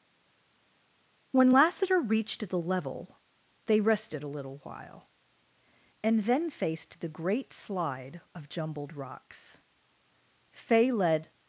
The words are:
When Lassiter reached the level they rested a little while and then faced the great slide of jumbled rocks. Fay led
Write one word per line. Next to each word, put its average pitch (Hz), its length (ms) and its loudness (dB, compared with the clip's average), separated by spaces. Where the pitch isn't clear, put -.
When 254 200 8
Lassiter 349 480 4
reached 220 500 -2
the 180 100 0
level 170 600 -4
they 214 140 4
rested 202 420 0
a 147 40 -8
little 139 360 -8
while - 460 -14
and 220 200 2
then 277 260 0
faced - 520 -4
the 170 60 -6
great 170 460 -4
slide 147 640 -6
of 147 160 -12
jumbled 151 460 -6
rocks. - 640 -14
Fay 226 400 2
led 165 380 0